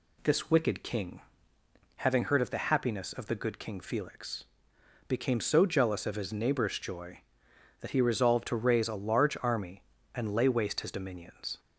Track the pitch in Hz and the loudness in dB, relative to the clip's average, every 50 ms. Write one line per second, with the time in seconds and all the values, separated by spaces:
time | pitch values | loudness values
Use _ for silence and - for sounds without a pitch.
0 | _ _ _ _ - - 143 - - - 165 160 160 123 98 - - - - 110 | _ _ _ _ 0 0 0 0 2 2 2 4 4 2 -2 -2 -6 -4 -4 -2
1 | 95 87 - - - _ _ _ _ _ _ _ _ _ _ _ _ _ _ - | -4 -4 -10 -14 -18 _ _ _ _ _ _ _ _ _ _ _ _ _ _ 0
2 | - 135 127 123 - - 143 135 123 - - - - - 156 147 - 123 107 98 | 0 2 4 4 2 2 2 2 2 0 -2 -4 0 0 0 2 2 -2 -4 -4
3 | 90 - - - 113 - 113 104 - 117 104 _ - - 104 92 - - 123 110 | -8 -8 -10 -10 -4 -4 -6 -2 -2 -6 -6 _ -10 -10 -10 -10 -8 -6 -6 -6
4 | 92 90 - - - - - - - _ _ _ _ _ _ _ _ _ _ _ | -6 -8 -14 -14 -12 -12 -12 -12 -14 _ _ _ _ _ _ _ _ _ _ _
5 | _ _ 131 - - - 127 113 - - - 156 190 180 - 143 127 110 104 - | _ _ -4 -2 0 -2 -2 0 0 4 4 4 4 6 4 2 2 2 2 -2
6 | - 110 98 107 98 87 107 104 113 127 143 135 113 98 - - - - 95 87 | -2 -4 -4 -4 -4 -4 -4 -2 0 0 2 2 0 0 -2 -6 -6 -8 -8 -8
7 | 87 90 - - _ _ _ _ _ _ _ - - _ _ _ - - - 131 | -10 -12 -14 -18 _ _ _ _ _ _ _ -20 -20 _ _ _ -10 -2 2 2
8 | 123 120 113 101 127 120 120 117 - - 120 113 110 127 120 117 110 113 110 98 | 2 2 2 4 4 4 4 4 0 -2 -4 0 2 4 4 4 2 0 -4 -4
9 | 101 107 110 120 143 147 - - - 120 120 110 95 87 95 - _ _ _ _ | -2 2 4 4 4 2 0 -2 -2 0 0 0 -2 -6 -10 -16 _ _ _ _
10 | _ _ - 117 113 107 101 110 127 135 117 117 107 101 - - - 98 - 98 | _ _ -6 -4 -2 0 2 2 2 4 4 2 0 0 -4 -6 -8 -6 -8 -6
11 | 95 95 92 87 85 - - - - - - - _ _ _ | -6 -6 -8 -10 -12 -16 -18 -12 -10 -10 -10 -10 _ _ _